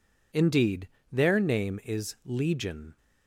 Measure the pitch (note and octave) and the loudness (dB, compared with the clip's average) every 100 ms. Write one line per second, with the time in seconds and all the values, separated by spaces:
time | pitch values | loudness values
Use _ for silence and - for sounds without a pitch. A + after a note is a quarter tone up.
0 | _ _ _ D#3 E3 D3 A2+ F#2 F#2 _ | _ _ _ 2 4 4 2 0 -10 _
1 | _ B2 D#3 G3+ F#3 A2+ G2 G2 - G#2+ | _ 0 2 2 2 0 0 -6 -6 -6
2 | G#2 - - B2 D3+ D3+ G2+ D#2 D#2 - | -6 -12 -8 -4 -2 -2 -4 -8 -14 -20
3 | _ _ | _ _